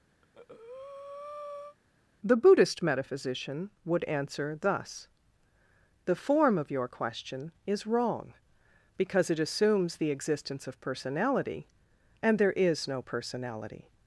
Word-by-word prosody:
The 245 +5 +6
Buddhist 255 - +7
metaphysician 135 +4 -3
would 170 +1 0
answer 145 0 -4
thus: 200 0 -2 1.0
"The 180 - +3
form 280 - +4
of 150 -5 -3
your 130 -3 -2
question 125 +5 -7
is 205 +2 -3
wrong, 235 +1 -1 0.6
because 185 -2 +1
it 165 - +1
assumes 185 +2 +2
the 155 -2 -1
existence 140 -1 -4
of 130 -1 -11
personality, 140 - -2 0.5
and 225 -1 +4
there 205 -3 +5
is 165 -7 +1
no 130 -2 -4
personality. 120 -2 -8
155 Hz, 105 wpm, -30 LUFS, 135-195 Hz, 1.0 s, Buddhist